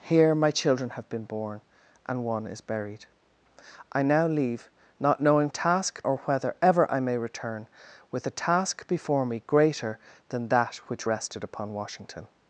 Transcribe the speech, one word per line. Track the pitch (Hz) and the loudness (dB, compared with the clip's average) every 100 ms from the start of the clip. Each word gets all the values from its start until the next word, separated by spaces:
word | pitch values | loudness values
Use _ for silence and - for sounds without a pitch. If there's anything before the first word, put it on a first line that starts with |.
Here | - 165 160 | 4 6 6
my | 156 151 | 4 2
children | 147 156 131 123 | 2 2 0 0
have | 120 - | -8 -8
been | 117 | -8
born, | 107 110 107 104 _ _ _ _ - | -6 -6 -6 -10 _ _ _ _ -8
and | 127 | -4
one | 117 113 107 | -2 -4 -6
is | 107 | -12
buried. | - 110 104 104 - _ _ _ _ - - - - | -6 -6 -6 -12 -20 _ _ _ _ -20 -20 -20 -6
I | 143 | -2
now | 139 151 | 2 2
leave, | 165 151 127 117 - _ _ _ | 2 0 -2 -4 -12 _ _ _
not | 143 - | 0 4
knowing | 147 147 147 | 4 4 2
task | - 170 180 190 - | 0 0 2 0 -4
or | - 135 | -2 -2
whether | - 135 131 - | 0 0 -2 4
ever | 180 175 156 | 4 6 4
I | 131 | 2
may | 127 123 | 0 -2
return, | 113 - 117 110 110 - - - _ | -4 -8 -8 -8 -12 -20 -20 -20 _
with | 127 - | -6 -6
a | |
task | - - 175 190 - - | -4 0 0 0 -8 -4
before | 175 - 139 | -4 0 0
me | 127 113 - | 0 -4 2
greater | 147 156 147 113 110 - - _ | 4 4 2 -6 -8 -16 -20 _
than | 123 117 | -8 2
that | 123 117 - - | 2 2 -6 -10
which | 117 | -6
rested | 117 110 - 104 | -2 -4 -4 -10
upon | 101 - 107 | -12 -10 -8
Washington. | 104 104 - 98 - - _ | -8 -8 -12 -14 -16 -16 _